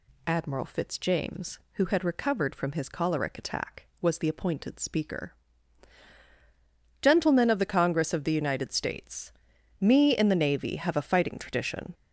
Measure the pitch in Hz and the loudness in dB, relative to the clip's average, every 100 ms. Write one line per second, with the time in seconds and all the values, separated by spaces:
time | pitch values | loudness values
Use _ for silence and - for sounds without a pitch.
0 | _ _ - 170 143 135 - - - - | _ _ -4 -2 -2 -6 -4 -6 -6 -4
1 | - 175 - - 180 - _ - 185 185 | 0 0 -2 -8 -12 -14 _ -2 0 0
2 | 180 - 285 254 139 - 143 151 - - | -2 -2 -4 0 -2 -2 -6 -4 -8 -4
3 | 175 156 - - - - - - _ _ | -2 0 -2 -6 -8 -6 -6 -10 _ _
4 | 170 160 156 - 185 147 - - - - | -2 0 -2 -2 -4 -4 -8 -10 -4 -4
5 | 151 - 175 _ _ _ _ _ - - | -4 -8 -10 _ _ _ _ _ -20 -20
6 | - - - _ _ _ _ _ _ _ | -20 -20 -20 _ _ _ _ _ _ _
7 | 269 320 311 262 233 208 196 190 175 160 | 4 6 6 4 4 2 2 2 4 2
8 | 160 160 143 156 147 131 131 - - - | 0 -2 0 0 0 -2 -4 -4 -4 -6
9 | - - - _ _ _ _ _ 190 269 | -12 -16 -16 _ _ _ _ _ 4 6
10 | 294 269 208 180 147 143 - 151 175 151 | 6 4 4 4 2 0 -2 -4 -2 -2
11 | - 185 160 - - 120 - - - - | 0 0 0 -6 -6 -4 -4 -8 -10 -16
12 | _ | _